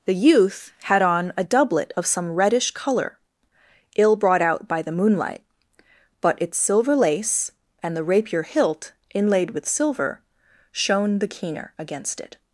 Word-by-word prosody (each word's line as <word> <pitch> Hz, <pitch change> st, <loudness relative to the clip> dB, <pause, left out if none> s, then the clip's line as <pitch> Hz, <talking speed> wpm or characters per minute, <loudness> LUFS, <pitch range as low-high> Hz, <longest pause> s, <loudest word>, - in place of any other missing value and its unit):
The 190 Hz, -, 0 dB
youth 195 Hz, -, +4 dB
had 195 Hz, 0 st, +3 dB
on 175 Hz, -1 st, +2 dB
a 190 Hz, -, 0 dB
doublet 255 Hz, +9 st, +1 dB
of 180 Hz, -1 st, -3 dB
some 175 Hz, -2 st, 0 dB
reddish 205 Hz, +8 st, +2 dB
colour, -, -, -3 dB, 0.8 s
ill 215 Hz, +1 st, +5 dB
brought 185 Hz, -4 st, +3 dB
out 165 Hz, +5 st, 0 dB
by 165 Hz, -1 st, -2 dB
the 160 Hz, 0 st, -9 dB
moonlight, 190 Hz, 0 st, 0 dB, 0.8 s
but -, -, +1 dB
its 170 Hz, 0 st, -3 dB
silver 230 Hz, +8 st, +3 dB
lace 220 Hz, -, +1 dB, 0.3 s
and 170 Hz, -2 st, -5 dB
the 160 Hz, -, -4 dB
rapier 185 Hz, -2 st, 0 dB
hilt 165 Hz, -, -2 dB, 0.2 s
inlaid 195 Hz, -2 st, +1 dB
with 150 Hz, -, -8 dB
silver 295 Hz, -2 st, -1 dB, 0.5 s
shone 205 Hz, 0 st, 0 dB
the 210 Hz, 0 st, -2 dB
keener 170 Hz, -6 st, -10 dB
against -, -, -7 dB
it. -, -, -16 dB
195 Hz, 155 wpm, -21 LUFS, 170-215 Hz, 0.8 s, ill